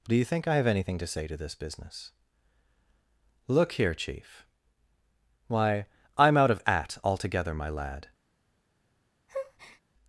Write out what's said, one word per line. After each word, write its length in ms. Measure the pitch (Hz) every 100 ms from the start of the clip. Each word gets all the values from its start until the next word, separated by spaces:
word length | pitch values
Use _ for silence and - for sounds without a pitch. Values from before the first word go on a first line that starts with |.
| -
Do 80 |
you 100 | 117
think 220 | 120 170 165
I 80 |
have 120 | 147 120
anything 300 | 98 95 90
to 100 | 85
say 200 | - 78
to 100 | 78
this 160 | 78
business?" 600 | - 76 - - - - _ _ _ _ _ _ _ _ _ _ _ _ _ -
"Look 240 | 139 165
here, 220 | - 98
Chief" 520 | 80 - - - - _ _ _ _ _ _ _ _ _ _ _
"Why, 400 | 113 110 104 101 _ _ -
I'm 220 | 147 147
out 120 | 135
of 120 | 104 -
at 300 | 90 - -
altogether, 500 | 98 95 98 90 85
my 160 | 76 76
lad! 380 | 76 71 69 - _ _ _ _ _ _ _ _ _ _ _ _ 539 539 _ - - _ _